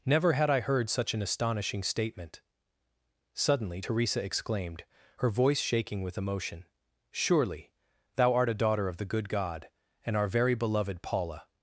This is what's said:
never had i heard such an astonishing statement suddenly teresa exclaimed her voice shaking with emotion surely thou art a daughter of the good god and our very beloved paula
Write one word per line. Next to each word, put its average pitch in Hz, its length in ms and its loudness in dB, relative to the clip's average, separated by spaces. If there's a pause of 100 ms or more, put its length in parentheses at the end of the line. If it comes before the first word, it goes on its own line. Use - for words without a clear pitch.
never 156 280 4
had 143 160 2
i 135 120 4
heard 123 280 0
such - 240 0
an 110 80 -2
astonishing 104 640 -2
statement 107 580 -6 (920)
suddenly 104 480 0
teresa 113 460 0
exclaimed 95 640 -4 (340)
her 123 120 2
voice 127 300 4
shaking 110 420 -2
with 92 160 -4
emotion 98 480 -4 (440)
surely 110 640 0 (440)
thou 123 180 4
art 123 140 4
a 117 60 0
daughter 107 340 2
of 90 80 -4
the 104 80 -6
good 104 240 -4
god 87 400 -4 (360)
and 110 120 -2
our 104 120 2
very 120 260 2
beloved 107 460 0
paula 85 460 -4 (160)